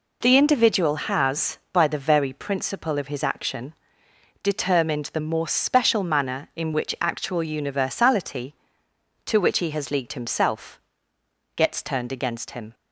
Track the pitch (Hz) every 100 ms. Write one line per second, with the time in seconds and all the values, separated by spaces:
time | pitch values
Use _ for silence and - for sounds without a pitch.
0 | _ _ 254 262 294 269 226 - 160 151
1 | - 190 135 147 - - _ 180 156 147
2 | 135 151 139 131 - 196 - - 160 143
3 | 135 147 139 - - 117 135 _ _ _
4 | _ _ _ _ 202 196 - 175 160 151
5 | 147 160 156 160 165 - - 254 240 214
6 | 180 151 135 131 160 - 160 156 - -
7 | 170 - - 175 165 151 143 135 131 -
8 | 240 226 - 123 131 _ _ _ _ _
9 | _ _ - 214 175 - 170 147 139 143
10 | 120 127 117 - 175 110 - - _ _
11 | _ _ _ _ _ - 156 - - 135
12 | 120 127 127 117 - 123 107 - _